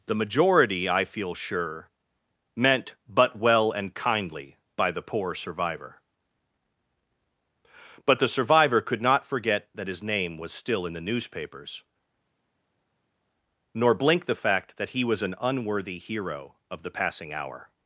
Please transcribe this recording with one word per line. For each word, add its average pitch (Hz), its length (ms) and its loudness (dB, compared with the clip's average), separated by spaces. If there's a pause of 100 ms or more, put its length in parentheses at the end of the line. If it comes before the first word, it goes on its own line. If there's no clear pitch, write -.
The 110 80 -2
majority, 110 720 2
I 95 160 2
feel 92 280 -6
sure, 85 560 -6 (640)
meant 127 400 0 (120)
but 123 300 4
well 110 340 4
and 98 220 -6
kindly 82 640 -4 (180)
by 92 160 2
the 85 100 -4
poor 92 340 -4
survivor. 82 680 -6 (2000)
But 131 140 4
the 123 100 4
survivor 135 520 4
could 110 200 -4
not 131 240 2
forget 110 500 -2
that 101 120 -8
his 90 160 -8
name 98 340 -4
was 80 140 -10
still 98 360 -4
in 85 60 -6
the 82 80 -8
newspapers, 82 840 -8 (1900)
nor 117 200 4
blink 151 320 2
the 113 100 -2
fact - 420 -2
that 101 120 -6
he 127 140 -4
was 110 180 0
an 92 180 -4
unworthy 104 600 -4
hero 85 560 -8 (140)
of 90 120 -12
the 87 80 -8
passing 82 420 -6
hour. 69 380 -10 (160)